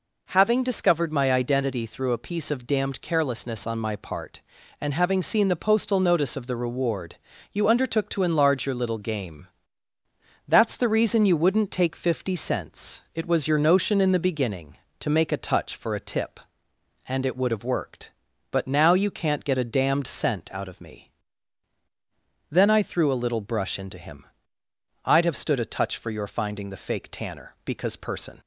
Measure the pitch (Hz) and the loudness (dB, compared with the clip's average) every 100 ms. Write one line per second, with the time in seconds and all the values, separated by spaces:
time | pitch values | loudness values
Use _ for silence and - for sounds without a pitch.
0 | _ _ _ - 196 247 254 - - 160 | _ _ _ 4 4 4 0 0 2 2
1 | 165 151 135 131 127 139 135 131 113 - | 2 2 2 2 2 0 2 -2 -6 -4
2 | 131 117 - 170 - 135 120 135 135 135 | -2 -2 -4 -6 -4 -6 -2 0 0 -6
3 | - 165 147 117 - 113 113 113 113 104 | -2 -2 0 -4 -6 -6 -4 -2 -2 -4
4 | - 90 80 - _ - - _ 147 139 | -6 -8 -8 -16 _ -20 -20 _ -4 0
5 | 180 190 - 220 196 175 - 214 - 196 | 0 0 0 0 2 0 2 0 2 2
6 | 180 170 139 139 123 120 120 123 127 101 | 4 2 0 -4 -4 -4 -2 -2 -2 -2
7 | 85 - _ - - 202 202 233 254 220 | -6 -14 _ -20 -8 0 2 2 2 0
8 | 202 - 180 156 143 139 139 123 117 113 | -2 -2 0 4 4 4 -2 -2 -2 -2
9 | 104 107 90 73 - _ _ _ _ _ | -2 -4 -6 -12 -18 _ _ _ _ _
10 | _ _ _ _ - 160 220 - 240 220 | _ _ _ _ 4 4 4 0 2 2
11 | 226 226 208 160 175 196 208 - 170 - | 4 4 4 4 4 2 -2 0 0 0
12 | 175 160 - 185 - 117 80 - - - | -2 0 -2 -4 -2 -4 -4 -14 -14 -16
13 | _ - 165 165 143 151 156 185 - 202 | _ -8 0 0 2 2 6 4 4 2
14 | 190 185 180 151 123 92 76 73 _ _ | 4 2 0 0 -2 -2 -12 -20 _ _
15 | 147 156 160 143 - 120 - - 117 104 | 0 2 2 -2 0 0 0 -10 -4 -4
16 | - - 92 - _ _ _ _ _ _ | -4 -6 -6 -12 _ _ _ _ _ _
17 | - 131 131 123 127 107 120 117 - - | -6 -2 -2 -2 -2 -2 0 -2 -2 -16
18 | - _ _ _ _ 135 131 143 160 185 | -18 _ _ _ _ -4 0 4 4 4
19 | 202 - 160 147 - 131 120 131 135 139 | 0 -2 -2 -2 0 -2 0 0 0 -2
20 | 131 - 139 98 - 98 95 92 82 - | -4 -2 -2 -2 -6 -8 -8 -12 -16 -18
21 | _ _ _ _ _ _ _ _ _ _ | _ _ _ _ _ _ _ _ _ _
22 | _ _ _ _ _ 160 208 214 - 180 | _ _ _ _ _ 2 4 4 2 2
23 | 151 131 120 113 104 110 95 - 98 87 | 2 2 0 -2 0 -2 -2 -6 -8 -10
24 | 80 71 - _ _ _ _ _ _ _ | -12 -14 -18 _ _ _ _ _ _ _
25 | - 156 165 147 - 131 110 - 120 - | 2 4 4 -2 -2 0 -2 -2 -2 -2
26 | 117 107 101 - 107 104 101 95 - 107 | -6 -4 -4 -2 -4 -4 -8 -10 -6 -6
27 | - - 101 78 65 _ - 123 - - | -6 -8 -8 -8 -16 _ -8 -4 -4 -6
28 | - 98 - 60 | -8 -8 -8 -14